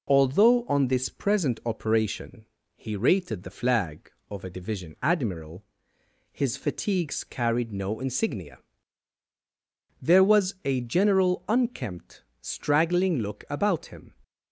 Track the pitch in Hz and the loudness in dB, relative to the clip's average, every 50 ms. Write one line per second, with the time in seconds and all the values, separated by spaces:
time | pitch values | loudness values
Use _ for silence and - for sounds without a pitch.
0 | _ - 139 139 139 131 139 180 214 240 247 240 240 - 143 143 139 123 131 123 | _ 4 4 4 4 4 4 4 6 6 4 2 2 0 2 2 2 2 2 0
1 | - - _ _ - 196 208 202 180 135 113 - _ 117 113 _ - 110 113 113 | -2 -4 _ _ 0 0 0 2 2 -2 -2 -2 _ -4 -4 _ 0 2 2 2
2 | 110 104 - - 73 - - 113 110 _ _ _ _ _ _ _ - 110 107 98 | 2 0 -4 -8 -10 -12 -14 -18 -20 _ _ _ _ _ _ _ -6 -6 -4 0
3 | 104 139 185 196 - - 110 87 92 92 - - - 127 123 113 92 80 76 80 | 2 2 2 2 0 -4 -6 -6 -6 -12 -10 -2 0 2 2 2 0 -2 -8 -14
4 | _ - _ _ _ _ 104 95 95 92 90 95 90 107 107 92 90 80 76 _ | _ -20 _ _ _ _ -10 -8 -8 -8 -8 -8 -4 -4 -6 -4 -6 -10 -8 _
5 | - 143 180 165 139 104 90 82 80 78 82 101 _ _ _ _ _ _ _ _ | -2 -2 0 0 -2 -4 -4 -4 -8 -10 -12 -14 _ _ _ _ _ _ _ _
6 | _ _ _ _ _ _ _ - 143 127 - - - 147 - - - 214 196 185 | _ _ _ _ _ _ _ -2 -2 -2 -2 -4 -4 -6 -4 -2 -4 -2 0 0
7 | 165 147 - - - _ - - 120 117 117 123 120 117 104 95 95 98 110 - | -2 -2 -6 -10 -10 _ -6 -2 0 0 0 0 -2 -2 -4 -4 -2 -2 -2 -2
8 | 131 131 - - 220 196 139 98 82 71 65 - _ _ _ _ _ _ _ _ | -4 -4 -2 -2 -2 -2 -2 -6 -8 -10 -14 -20 _ _ _ _ _ _ _ _
9 | _ _ _ _ _ _ _ _ _ _ _ _ _ _ _ _ _ _ _ _ | _ _ _ _ _ _ _ _ _ _ _ _ _ _ _ _ _ _ _ _
10 | 131 139 175 190 190 196 214 208 190 185 - _ _ 139 135 127 123 117 - 175 | 2 4 6 6 6 6 4 4 4 0 -8 _ _ -2 -2 -2 -2 0 0 2
11 | 202 214 196 190 185 180 180 - _ - 220 254 254 - - - 127 101 90 87 | 2 4 4 4 2 2 0 -2 _ 0 0 2 2 0 -2 -6 -6 -6 -6 -8
12 | _ _ - - _ _ _ _ - - - - - - 143 151 170 160 175 175 | _ _ -20 -20 _ _ _ _ -12 -12 -12 -8 -2 2 2 2 2 2 2 0
13 | 190 190 170 131 104 101 107 _ - _ 147 147 196 208 185 - - - - 80 | 2 2 0 0 0 -2 -4 _ -10 _ -4 -2 0 0 0 -2 -4 -12 -14 -14
14 | 71 - - _ _ _ _ _ _ _ | -14 -18 -20 _ _ _ _ _ _ _